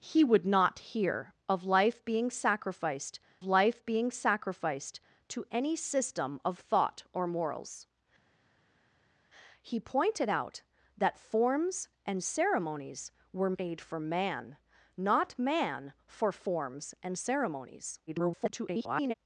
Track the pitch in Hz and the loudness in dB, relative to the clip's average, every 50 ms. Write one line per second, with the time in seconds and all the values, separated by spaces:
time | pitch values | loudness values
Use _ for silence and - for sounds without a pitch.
0 | - - - 320 311 240 226 190 170 190 202 190 180 - - - - - - 226 | -18 4 6 6 8 8 6 4 6 4 4 6 4 4 0 -4 -20 -6 -2 0
1 | 202 170 - 110 - - _ _ _ - 190 185 180 190 185 185 196 226 233 - | 0 0 0 -2 -6 -10 _ _ _ 0 0 0 2 4 6 6 6 6 2 0
2 | _ 233 226 226 240 247 - - - 233 202 - - 190 180 - - 160 139 143 | _ -2 0 0 0 -2 -4 0 2 2 2 2 -2 -6 -4 -2 -2 -2 -2 -4
3 | - - - - _ _ _ _ 185 190 185 185 196 226 240 - _ - 226 226 | -8 -12 -14 -16 _ _ _ _ -2 4 4 6 6 6 2 0 _ -2 0 0
4 | 233 247 - - - 233 202 214 - 190 180 - - 160 139 135 - - - - | 0 -2 -4 0 0 0 0 2 -2 -6 -6 -2 -4 -4 -4 -4 -8 -12 -16 -16
5 | _ _ _ _ _ _ - 247 - _ - 233 262 302 330 311 - - - 269 | _ _ _ _ _ _ -8 -8 -8 _ -4 -2 -2 -2 -2 -4 -4 -2 0 0
6 | 254 - - - 143 131 143 131 _ 175 180 - - _ 220 190 143 - - - | -2 0 -4 -4 -4 -4 -4 -4 _ -4 -4 -4 -4 _ 2 2 2 2 -2 -8
7 | - _ _ 180 180 175 175 170 165 147 127 - - - - - - _ _ _ | -20 _ _ -4 -4 -2 -2 -2 -2 -2 -4 -6 -10 -12 -16 -18 -18 _ _ _
8 | _ _ _ _ _ _ _ _ _ _ _ _ _ _ _ _ _ _ _ _ | _ _ _ _ _ _ _ _ _ _ _ _ _ _ _ _ _ _ _ _
9 | _ _ _ _ _ _ _ - - - - _ _ - 240 220 - - - 262 | _ _ _ _ _ _ _ -20 -20 -20 -20 _ _ -6 -6 -6 -6 -2 0 2
10 | 320 415 440 - 277 208 180 151 123 - - - _ _ _ _ _ _ _ - | 2 2 2 0 0 0 2 0 -2 -4 -10 -16 _ _ _ _ _ _ _ 0
11 | 202 180 - - - - - 220 233 247 269 294 330 370 370 - - _ _ _ | 0 0 0 -2 -8 0 2 2 4 4 4 2 0 0 -2 -6 -10 _ _ _
12 | _ - 196 185 180 - - 302 339 415 381 233 170 156 151 147 135 139 139 - | _ -4 -4 -4 -4 -4 0 0 2 2 2 2 0 -2 -4 -6 -8 -10 -12 -12
13 | - - _ _ _ _ - 185 190 190 185 180 185 170 170 160 - - - 160 | -14 -16 _ _ _ _ -4 -2 0 0 0 -2 -4 -6 -6 -8 -8 -8 -6 -6
14 | 156 156 165 180 196 190 156 120 117 110 143 _ _ _ _ _ _ _ _ - | -4 -2 -2 0 0 -2 -2 -4 -8 -12 -16 _ _ _ _ _ _ _ _ -4
15 | 185 202 220 277 359 - - - 247 269 311 339 269 165 139 127 139 139 - _ | 2 2 4 2 2 -2 -4 -4 -2 0 0 0 0 -2 -4 -6 -10 -12 -16 _
16 | _ _ - - 226 202 - - - 202 180 160 143 127 127 143 - - - _ | _ _ -4 -2 0 0 0 -2 -4 -2 -2 -2 -2 -4 -6 -10 -12 -12 -14 _
17 | - 185 185 175 - - 254 294 262 185 151 135 127 - 165 - - - - - | -8 -6 -6 -4 -2 -2 0 0 0 -2 -4 -6 -10 -12 -16 -14 -14 -14 -14 -14
18 | _ - 160 170 170 175 170 - - 214 - - 233 - 175 220 - - 254 277 | _ -8 -2 0 0 0 0 0 -4 -4 -4 -4 -6 -4 -4 -4 -4 -2 -2 -2
19 | 294 262 226 _ _ | 0 -2 -4 _ _